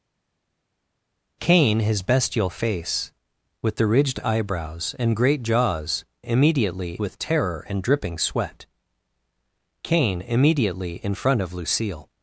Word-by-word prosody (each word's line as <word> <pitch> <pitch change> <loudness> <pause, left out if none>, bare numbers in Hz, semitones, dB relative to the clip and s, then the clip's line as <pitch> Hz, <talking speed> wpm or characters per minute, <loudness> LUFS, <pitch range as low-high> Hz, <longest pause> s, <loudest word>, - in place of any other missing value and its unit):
Cain, 150 -11 +5
his 110 -2 +1
bestial 115 -2 +1
face, 95 -3 -2 0.5
with 110 -2 -2
the 115 - +3
ridged 130 +5 +2
eyebrows 90 -7 -3
and 115 -2 +1
great 130 +5 +2
jaws 85 -10 0 0.2
immediately 115 - +1
with 105 -3 -4
terror 90 - -1
and 100 -1 -3
dripping 90 - 0
sweat. - - -2 1.2
Cain, 115 - +1
immediately 110 - +1
in 100 0 -1
front 130 +2 +1
of 90 -1 -6
Lucille. 90 -2 -2
110 Hz, 115 wpm, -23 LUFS, 90-125 Hz, 1.2 s, Cain